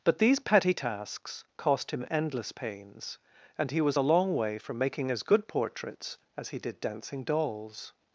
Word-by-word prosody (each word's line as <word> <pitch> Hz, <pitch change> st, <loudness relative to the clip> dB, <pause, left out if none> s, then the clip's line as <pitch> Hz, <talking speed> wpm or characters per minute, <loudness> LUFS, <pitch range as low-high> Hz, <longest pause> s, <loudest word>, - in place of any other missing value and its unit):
But 165 Hz, -, +4 dB
these 250 Hz, +5 st, +7 dB
petty 200 Hz, -9 st, +5 dB
tasks 110 Hz, -, -6 dB
cost 140 Hz, -2 st, +1 dB
him 125 Hz, -, -4 dB
endless 155 Hz, -7 st, -1 dB
pains, 100 Hz, -1 st, -9 dB, 0.4 s
and 150 Hz, -4 st, 0 dB
he 160 Hz, +2 st, +1 dB
was 145 Hz, -1 st, +2 dB
a 140 Hz, -, +4 dB
long 175 Hz, +6 st, +4 dB
way 110 Hz, -1 st, -1 dB
from 115 Hz, -, -8 dB
making 130 Hz, 0 st, -1 dB
as 125 Hz, -, -1 dB
good 210 Hz, +1 st, +4 dB
portraits -, -, -4 dB, 0.2 s
as -, -, -7 dB
he -, -, -5 dB
did -, -, -7 dB
dancing 120 Hz, +5 st, -6 dB
dolls. 110 Hz, -9 st, -3 dB
140 Hz, 175 wpm, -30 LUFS, 110-165 Hz, 0.4 s, these